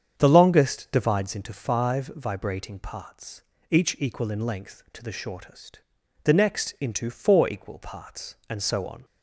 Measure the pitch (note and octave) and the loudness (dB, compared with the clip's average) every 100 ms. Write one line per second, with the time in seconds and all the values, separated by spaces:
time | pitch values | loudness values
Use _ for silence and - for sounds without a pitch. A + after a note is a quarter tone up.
0 | _ _ C#3+ E3 F3+ E3+ C#3 - - B2+ | _ _ 8 8 8 6 2 -2 -2 0
1 | A#2 G2+ F#2+ G2+ G2 G#2 - A#2+ B2 C3 | 0 -2 -2 -8 -10 -10 -2 0 0 -2
2 | C3 D#3 B2 G2 G#2 F#2+ - G2+ - G2+ | -6 -8 -6 -4 -4 -6 -8 -12 -12 -12
3 | - _ - - _ _ _ D#3+ F3+ - | -14 _ -20 -20 _ _ _ 2 2 -4
4 | C3+ - A2 G#2 A#2 G2 G2 - _ - | -6 -4 -4 -2 -4 -6 -10 -20 _ -12
5 | A#2 - A2+ F2+ - - - - _ _ | -10 -10 -10 -12 -14 -20 -20 -20 _ _
6 | _ _ - D#3+ G#3 - - - C3 G#2+ | _ _ 2 4 2 -2 -8 -6 -8 -6
7 | A#2 - - F#3+ C3+ G#2 - D2+ - F2 | -8 -2 4 4 4 -2 -12 -16 -14 -14
8 | - - - - _ G#2+ - G#2+ F2+ - | -14 -16 -16 -18 _ -6 -2 -2 -4 -12
9 | - _ | -20 _